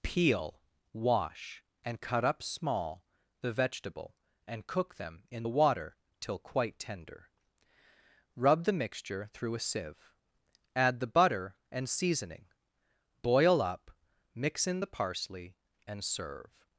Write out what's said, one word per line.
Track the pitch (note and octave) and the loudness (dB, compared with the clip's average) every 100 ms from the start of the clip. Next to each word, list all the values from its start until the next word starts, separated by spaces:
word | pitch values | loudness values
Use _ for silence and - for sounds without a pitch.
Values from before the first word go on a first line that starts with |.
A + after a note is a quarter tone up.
Peel, | - - E3 G2+ D#2 - _ _ _ | 0 2 4 2 -2 -10 _ _ _
wash, | A2 A#2+ A#2 D#2+ - - - _ _ | -2 2 2 0 -8 -16 -16 _ _
and | A#2+ A#2 | -10 -8
cut | - A#2+ | -2 2
up | B2 - | 2 0
small | - - D#3 A2 E2 D#2+ _ _ _ _ | -6 -4 -2 -2 -2 -8 _ _ _ _
the | B2 | -4
vegetable, | A2+ B2+ - G2 - - _ _ _ - | 0 -2 -2 -10 -10 -12 _ _ _ -12
and | A2+ - | -12 -4
cook | F#3 - | -4 -4
them | - E2+ E2+ _ | -6 -10 -10 _
in | A#2+ | -6
the | A#2 | -2
water | B2+ D3+ G#2+ D#2+ _ _ _ | 4 4 4 -6 _ _ _
till | - F#2+ | -8 -8
quite | - C3+ A2+ - | -2 -2 -2 -6
tender. | - G2 D2+ - - _ _ _ _ _ _ _ _ _ _ | -10 -10 -12 -18 -20 _ _ _ _ _ _ _ _ _ _
Rub | - C3 D#3 | 4 6 6
the | E3+ | 4
mixture | F#3+ A2+ - - G2 G#2 | 0 -2 -6 -6 -6 -6
through | - A#2 | -4 -2
a | A2+ | -2
sieve, | - - D#2 F2+ - _ _ _ _ _ _ | -2 -4 -6 -12 -20 _ _ _ _ _ _
add | C3 B2+ B2 | 2 2 2
the | A#2+ | 2
butter | E3 F3+ G2+ F#2+ _ _ | 6 6 4 -6 _ _
and | B2+ C3 | -6 -4
seasoning, | - F3+ D#3+ F2 - - _ _ _ _ _ _ _ | 0 0 0 -4 -12 -18 _ _ _ _ _ _ _
boil | A#2+ B2+ E3 E3+ | 4 6 6 6
up, | F#2 F2+ - - _ _ _ | 2 -4 -14 -20 _ _ _
mix | A2+ C#3+ - F3+ | -4 -4 -2 -2
in | F3+ | -2
the | D#3+ | -4
parsley, | - G2 F2 - F#2 F2+ _ _ _ - | -4 -4 -4 -8 -10 -12 _ _ _ -12
and | G#2 | -8
serve. | - - D#2+ C2+ - _ _ | -6 -6 -6 -10 -14 _ _